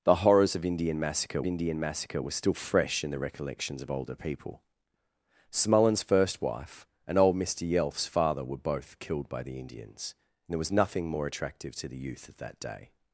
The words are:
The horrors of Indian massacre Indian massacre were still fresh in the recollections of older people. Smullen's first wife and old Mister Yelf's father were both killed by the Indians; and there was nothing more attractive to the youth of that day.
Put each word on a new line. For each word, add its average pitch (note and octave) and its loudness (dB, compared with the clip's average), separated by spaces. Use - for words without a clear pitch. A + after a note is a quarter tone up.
The F2+ 8
horrors G2 6
of F2 -2
Indian E2 0
massacre D2+ -2
Indian E2 -2
massacre D#2 -4
were C#2 -6
still - 0
fresh - 0
in D2 -4
the C#2+ -4
recollections C#2 -8
of B1+ -12
older C2 -4
people. - -8
Smullen's A2 4
first F#2+ 2
wife - -6
and F2+ 0
old F#2+ 6
Mister F2+ -4
Yelf's E2 0
father D#2 0
were C2+ -6
both C2+ -6
killed C#2+ -6
by B1 -8
the C2 -10
Indians; A1+ -14
and F2 -4
there D#2+ -2
was F2 -4
nothing F#2+ 0
more D2+ -2
attractive C#2 -8
to - -10
the B1+ -10
youth C2 -10
of - -20
that A1 -12
day. G#1 -12